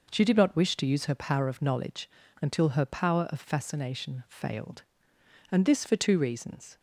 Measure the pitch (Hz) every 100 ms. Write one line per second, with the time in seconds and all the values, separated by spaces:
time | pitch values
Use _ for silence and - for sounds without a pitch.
0 | _ - 208 220 190 160 180 - 135 143
1 | - 135 - 139 131 127 139 127 - -
2 | - - - - 143 - 160 135 139 -
3 | 180 170 170 151 - 147 - 147 131 131
4 | - 131 - - 135 110 - - _ _
5 | _ _ _ - _ 185 190 285 - 214
6 | - 185 131 120 - - - -